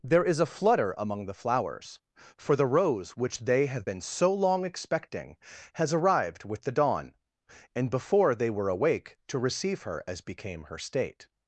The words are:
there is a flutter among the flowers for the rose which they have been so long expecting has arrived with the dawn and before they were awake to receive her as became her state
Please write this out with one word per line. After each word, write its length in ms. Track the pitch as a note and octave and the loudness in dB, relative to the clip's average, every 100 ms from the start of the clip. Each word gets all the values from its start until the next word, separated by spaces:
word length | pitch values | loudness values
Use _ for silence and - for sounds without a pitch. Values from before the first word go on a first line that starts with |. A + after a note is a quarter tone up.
there 220 | B2+ E3 | 4 4
is 140 | F3+ D#3 | 4 2
a 80 | E3 | 0
flutter 480 | - G3 A3+ G#2 - | 2 4 4 2 -2
among 300 | G#2 G2+ G2 | -4 -4 -8
the 120 | F#2+ | -6
flowers 600 | A#2+ B2 F#2 A1+ - - _ | 0 0 0 -6 -14 -20 _
for 400 | _ - _ - | _ -20 _ 0
the 100 | C#3+ | 2
rose 460 | C3+ D3 F#3+ G#2+ E2+ | 4 4 2 0 -4
which 260 | - B2+ - | -4 -4 -4
they 300 | A#2 B2+ C#3+ | 2 2 2
have 180 | C3 | -2
been 180 | G#2 F#2 | -6 -6
so 320 | - - F3+ | -8 0 2
long 320 | G3 F#3 F#3 | 2 2 0
expecting 720 | F#3 - - D#3+ - F2+ C2+ - - - - | -2 -8 -4 -4 -4 -10 -10 -18 -20 -20 -14
has 200 | - D#3+ | -4 0
arrived 520 | D#3+ F#3 E3+ F2+ E2+ | 2 4 2 0 -6
with 160 | G2+ G#2+ | -10 -6
the 100 | - | -2
dawn 460 | B2 C#3+ F#2 C2 _ _ _ _ - _ | 2 2 2 -4 _ _ _ _ -20 _
and 160 | A#2+ B2+ | -4 -2
before 420 | C3 - G3+ F3+ A2+ | -2 2 4 4 4
they 140 | A#2 | 0
were 180 | G#2 G2 | 0 -2
awake 500 | F#2 D3+ A2+ - _ - | 2 2 0 -4 _ -8
to 160 | C3+ | -2
receive 400 | B2 - F#3+ G3 | -2 -2 -4 -4
her 220 | G#2+ E2 - | -6 -8 -6
as 140 | F2+ | -10
became 500 | - F#2 G2 E2 D2+ | -10 -12 -10 -12 -12
her 80 | D#2+ | -12
state 480 | - C3+ G#2 - - _ | -6 -4 -4 -6 -20 _